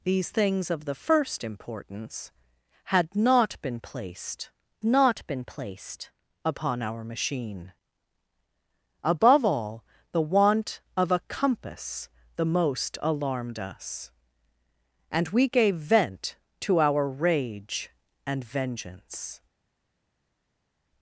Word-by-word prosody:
These 185 -1 +1
things 195 -4 +1
of 155 -3 -3
the 140 -1 -3
first 305 - +2
importance, 110 -1 -9 0.5
had 180 0 +2
not 240 +1 +5
been 125 -5 -4
placed 90 -5 -8 0.3
not 255 0 +5
been 135 -5 -4
placed 95 -5 -10 0.4
upon 125 0 -1
our 115 0 -5
machine. 115 -6 -4 1.3
Above 230 - +7
all, 115 - -1 0.3
the 170 - +2
want 200 +6 +3 0.2
of 185 -1 +2
a 180 - +4
compass 270 -4 -3 0.3
the 165 - +1
most 165 -5 +1
alarmed 135 -7 -2
us, 95 -2 -8 1.0
and 165 +1 +1
we 245 +9 +4
gave 225 -7 +4
vent 155 - +2 0.2
to 180 -4 +3
our 145 -2 +4
rage 130 - -1 0.4
and 135 -1 -3
vengeance. 115 -7 -6
150 Hz, 105 wpm, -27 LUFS, 115-195 Hz, 1.3 s, Above